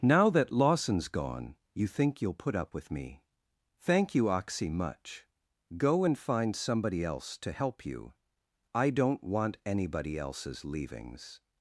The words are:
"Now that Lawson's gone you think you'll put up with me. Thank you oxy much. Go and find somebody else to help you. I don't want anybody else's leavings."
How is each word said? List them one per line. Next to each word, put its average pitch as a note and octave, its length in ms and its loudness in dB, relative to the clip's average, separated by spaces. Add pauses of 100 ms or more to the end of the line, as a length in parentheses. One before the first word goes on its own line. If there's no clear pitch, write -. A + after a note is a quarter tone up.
"Now F3 280 8
that D#3 200 4
Lawson's B2 580 4
gone B1 480 -6 (180)
you G#2 100 2
think C#3+ 380 0
you'll F2+ 180 -4
put B2+ 140 -4
up E2+ 200 -4
with D#2 160 -8
me. C2+ 360 -8 (540)
Thank F#3 360 0
you A#2 140 4
oxy F#2 400 -2
much. - 580 -6 (500)
Go D#3 280 2
and D#3 140 2
find A2+ 380 0
somebody G#2 480 -2
else D2+ 340 -6
to F2+ 140 -8
help C3 340 -6
you. A#1+ 280 -10 (640)
I C3 160 2
don't C3 320 0
want G#2+ 420 -2
anybody D#2+ 540 -2
else's C#2 460 -8
leavings." B1 760 -10 (200)